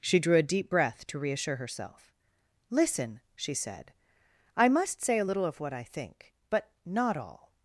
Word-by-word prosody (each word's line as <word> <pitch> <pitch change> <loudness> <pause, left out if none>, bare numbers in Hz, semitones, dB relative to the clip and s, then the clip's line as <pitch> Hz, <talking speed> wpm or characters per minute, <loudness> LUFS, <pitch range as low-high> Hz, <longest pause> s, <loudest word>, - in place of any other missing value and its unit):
She 185 - +5
drew 170 0 +5
a 160 - +8
deep 190 +6 -1
breath 155 -11 +2
to 145 - -7
reassure 140 0 -2
herself." 125 -2 -10 0.6
Listen!" 135 - +1 0.2
she 145 -2 -5
said." - - -5 0.6
I 235 +2 +8
must 360 +9 +2
say 240 -3 +3
a 205 - +1
little 195 -1 0
of 155 -2 -5
what 145 -2 -5
I 125 -2 -7
think; - - -12 0.2
but 215 0 0 0.2
not 225 +5 0
all. - - -12
175 Hz, 180 wpm, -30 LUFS, 140-215 Hz, 0.6 s, a